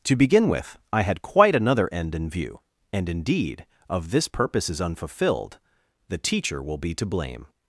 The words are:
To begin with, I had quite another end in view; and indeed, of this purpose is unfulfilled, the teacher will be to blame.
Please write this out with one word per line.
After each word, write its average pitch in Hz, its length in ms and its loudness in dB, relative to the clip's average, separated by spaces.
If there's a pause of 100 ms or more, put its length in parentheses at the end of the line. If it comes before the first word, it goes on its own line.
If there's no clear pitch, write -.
To 139 100 4
begin 147 340 6
with, 69 280 -4 (140)
I 107 120 2
had 92 180 -2
quite 202 340 6
another 117 360 2
end 82 240 -4
in 80 120 -2
view; 78 340 -6 (300)
and 92 160 -2
indeed, 85 600 -2 (200)
of 85 220 -4
this 135 180 0
purpose - 440 -2
is 80 100 -6
unfulfilled, 85 800 -4 (480)
the 90 100 -6
teacher 80 460 -4
will 76 140 -6
be 85 180 -4
to - 100 -4
blame. 78 420 -6 (200)